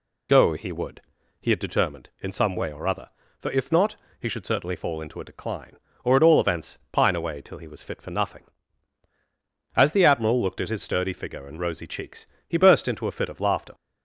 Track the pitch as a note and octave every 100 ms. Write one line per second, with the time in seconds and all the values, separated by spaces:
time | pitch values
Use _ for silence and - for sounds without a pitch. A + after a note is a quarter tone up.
0 | _ _ _ C#3 F#2+ D#2 G2+ E2 D#2 -
1 | _ _ _ _ A#2+ G#2 F#2+ - E2+ C#2+
2 | - _ F#2+ - G#2+ F#2+ E2+ D2 F2 F#2
3 | - _ _ _ C3+ C3+ - E3 G3+ -
4 | _ _ A#2 - - A2 F2 F2 F#2+ D#2+
5 | D#2 - D#2 - A#2 F2 C2+ - _ _
6 | B2 C3 D#3+ D3 G2+ F2 - - _ -
7 | A#2 F2+ E2 D2 - E2 D#2+ D2+ - F2+
8 | - F2+ G2+ - _ _ _ _ _ _
9 | _ _ _ _ _ _ _ A2+ C#3+ G3+
10 | E3 C#3 A2 B2 G2 - F#2 G#2+ - F#2
11 | F#2 F2+ E2+ D#2 C#2 D#2 F2 E2 E2+ -
12 | D#2+ - - _ _ E3+ F#3+ D3+ - G#2+
13 | G#2+ - F#2 D#2 G2+ F#2 - - _ _